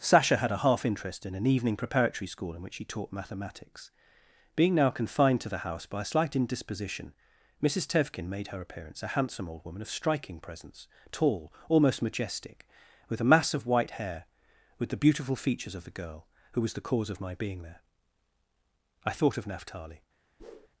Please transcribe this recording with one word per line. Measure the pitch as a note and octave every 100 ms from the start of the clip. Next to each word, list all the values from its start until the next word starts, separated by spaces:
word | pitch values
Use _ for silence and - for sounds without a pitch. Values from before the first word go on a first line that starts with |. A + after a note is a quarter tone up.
Sasha | - E3 C3 B2
had | A#2+
a | G2
half | - B2+
interest | A#2+ G2+ F#2+ - G2+
in |
an | F#2
evening | A#2+ C3 A#2 G#2
preparatory | A2+ C3+ A#2 - F#2+
school | - F#2
in | E2
which | F2 -
he |
taught | - A2 -
mathematics, | G2+ F#2+ G2 G2 - - - - _ _ _ _ _ _
being | - F3
now | F3 C3+
confined | - A2+ - C#3 B2
to | G#2
the | F#2+
house | F#2 E2
by | - G2+
a | G2+
slight | D#3 D#3+
indisposition | C3+ B2 B2 - G2 G2 - E2 _ _ _ _ _
Missus | D3 F#3
Tevkin | - E3+ C#3+ - F2
made | G2 G2+
her | F#2+
appearance | F2 - D#2 -
a | G#2+
handsome | C#3+ C3 - F2+
old | D#2+ E2
woman | F2+
of | A2
striking | - D#3+ D3+ - E2
presence, | - E2 - - - _ -
tall, | - D#3 F#2+ D#2 - -
almost | D#3+ C#3+ -
majestic, | A2 - A2 - - - - _ - _ _
with | A2+
a | A#2
mass | D#3+ -
of | C#3 A#2+
white | B2 A#2
hair, | - G2+ E2 - _ _ _ _ _
with | A#2
the | G#2
beautiful | D3 C#3+ C3+ B2+
features | - A#2+ - F#2+
of |
the | F2 F#2
girl | E2+ D#2+ _ _ _
who | -
was | A2+
the | -
cause | - A#2+ G#2
of | F#2
my | F#2+ F2+
being | G#2 F#2
there. | E2 E2 _ _ _ _ _ _ _ _ _ _ _ _
I | -
thought | - D3 A#2
of | G2+
Naphtali. | F2+ - F2+ D#2+ D#2+ _ _ _ _ - - _ _